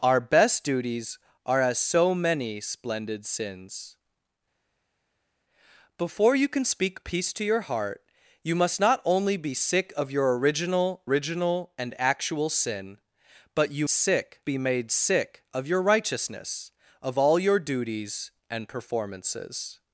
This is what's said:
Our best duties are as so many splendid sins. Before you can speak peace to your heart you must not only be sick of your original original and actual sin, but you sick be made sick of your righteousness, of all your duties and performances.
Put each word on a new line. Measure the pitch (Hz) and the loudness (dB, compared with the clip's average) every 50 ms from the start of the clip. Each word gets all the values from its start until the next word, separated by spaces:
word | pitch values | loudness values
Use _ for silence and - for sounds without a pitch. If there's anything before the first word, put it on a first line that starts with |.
| - | 4
Our | 127 131 127 | 4 4 4
best | 120 - 151 160 202 247 - - - | 2 4 6 6 6 6 2 -2 0
duties | 151 135 127 123 123 117 117 113 - - _ _ _ _ _ _ | 0 0 0 0 -2 -4 -6 -6 -10 -14 _ _ _ _ _ _
are | 135 131 135 | 0 2 4
as | 131 127 120 | 4 2 2
so | - - - - 170 175 185 185 | 0 -2 2 4 4 4 4 2
many | 180 170 170 165 147 123 113 107 104 | 2 0 0 0 0 -2 -6 -6 -8
splendid | - - - _ - 120 110 110 110 107 110 104 107 | -8 -10 -10 _ -6 -6 -6 -4 -4 -6 -8 -8 -6
sins. | - - - 110 101 95 92 92 98 - - - - _ _ _ _ _ _ _ _ _ _ _ _ _ _ _ _ _ _ _ _ _ _ _ _ _ _ _ _ _ _ _ _ _ _ _ _ - - _ _ _ | -8 -6 -6 -6 -6 -8 -12 -14 -14 -14 -14 -16 -16 _ _ _ _ _ _ _ _ _ _ _ _ _ _ _ _ _ _ _ _ _ _ _ _ _ _ _ _ _ _ _ _ _ _ _ _ -20 -20 _ _ _
Before | - 175 170 - - 208 233 277 | -6 -6 -6 0 4 4 4 6
you | 269 277 277 | 4 2 2
can | - 285 254 | 0 -2 -2
speak | - - _ 185 196 185 - _ | -2 0 _ -2 -2 -2 -8 _
peace | - - 175 180 - - | -4 -4 -4 -4 -4 -6
to | - 214 | -4 -2
your | 208 110 117 | 0 0 -2
heart | - - 131 110 104 101 - - _ _ _ _ _ _ _ _ _ | 0 -2 -2 -2 -2 -4 -6 -10 _ _ _ _ _ _ _ _ _
you | 160 165 | -2 2
must | 175 175 175 - - | 2 2 0 2 2
not | 196 220 262 247 - | 4 4 4 4 2
only | 165 180 190 202 196 202 | 2 2 2 2 0 0
be | 180 147 151 131 | -2 -2 -6 -4
sick | - - - 175 185 185 - - | -4 -4 0 0 0 0 -2 -4
of | 151 143 135 | -4 -4 -2
your | 139 139 135 131 123 123 | 0 2 2 2 2 4
original | 131 147 151 147 175 175 185 180 180 185 185 - _ | 4 2 2 2 -2 0 0 0 0 0 -2 -6 _
original | 127 135 143 139 151 165 175 175 175 175 180 175 _ _ | 0 0 0 0 -2 -4 0 0 0 0 -2 -4 _ _
and | - 123 120 - | -8 -8 -8 -4
actual | - 127 131 139 - - - 165 147 151 156 | 0 0 0 0 0 -2 -4 -2 -2 -2 -2
sin, | - - - 127 107 98 95 95 101 _ _ _ _ _ _ _ - - _ _ _ | -2 -2 -2 -2 -4 -6 -10 -12 -16 _ _ _ _ _ _ _ -20 -20 _ _ _
but | 156 151 147 | 0 0 0
you | 143 143 147 143 | 0 -2 0 0
sick | - - - 196 180 127 - _ - _ _ | 0 0 2 2 2 0 0 _ -16 _ _
be | 151 139 | -4 -4
made | 131 131 131 127 123 120 113 | -2 0 0 0 0 0 -2
sick | - - - - 190 156 - - - _ _ _ - | -2 -2 0 2 2 0 0 -2 -10 _ _ _ -8
of | 131 131 | -8 -4
your | 147 180 185 | -2 -2 0
righteousness, | 185 202 214 220 214 - 135 117 - - 110 104 - - - - - - _ _ _ _ _ _ | 4 4 2 2 2 -2 -6 -4 -6 -8 -10 -12 -12 -12 -12 -12 -12 -16 _ _ _ _ _ _
of | - 135 123 | -8 -4 0
all | 135 135 147 160 | 2 4 4 4
your | 175 185 196 202 202 | 4 4 2 2 2
duties | 156 147 139 123 120 113 110 107 104 101 - - - - _ _ _ _ | 0 -2 -2 -2 -2 -2 -4 -6 -6 -8 -10 -12 -12 -14 _ _ _ _
and | 117 113 110 - | -8 -8 -8 -8
performances. | - 123 - - 120 113 104 101 98 95 92 - - 113 90 - 120 - - - - _ _ _ | -10 -10 -8 -4 -4 -4 -4 -4 -8 -10 -8 -8 -8 -8 -10 -10 -10 -12 -12 -12 -16 _ _ _